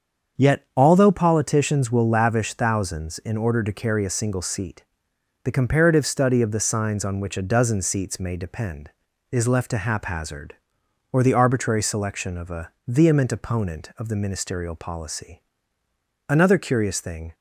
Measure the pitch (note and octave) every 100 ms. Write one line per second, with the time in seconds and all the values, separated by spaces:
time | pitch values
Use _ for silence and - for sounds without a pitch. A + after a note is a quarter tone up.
0 | _ _ _ - C#3 C3+ _ - C#3+ F3+
1 | G#3 F3+ F3 E3 C#3+ D3 C3+ D3 A#2+ A#2+
2 | A2+ A2 A2+ A2 G#2 - A#2 A2 F#2+ D#2
3 | D#2 - G#2+ G#2+ A2+ A#2 G#2+ G2 A2+ G#2+
4 | G2 - G#2+ F#2+ - - F#2 - _ _
5 | _ _ _ _ - C3+ B2 D3 E3+ D#3+
6 | C3 - C3 B2 A2+ G#2+ - A2+ G#2+ G#2
7 | G2+ G2 G2 - F#2 A#2 A#2+ G#2 F2+ G2+
8 | F2+ - F#2 F2 F2+ - G#2+ C#2+ D2 _
9 | _ _ _ B2+ A#2 B2+ - A2+ G#2 G#2+
10 | - E2+ D#2 C#2+ D#2 - _ _ _ _
11 | _ C3 B2+ A#2 B2 B2+ - A2 - G#2+
12 | G2+ - F#2+ F2 E2+ E2+ E2 _ - B2
13 | E3 D3 B2 A2 - A#2 F#2+ D#2 - -
14 | A2 G#2 G2+ F#2 - F#2 E2+ E2 - E2
15 | D#2 - - - _ _ _ _ _ _
16 | _ _ - C#3+ F#3 G3 - A#2+ G#2 -
17 | - E2 E2 -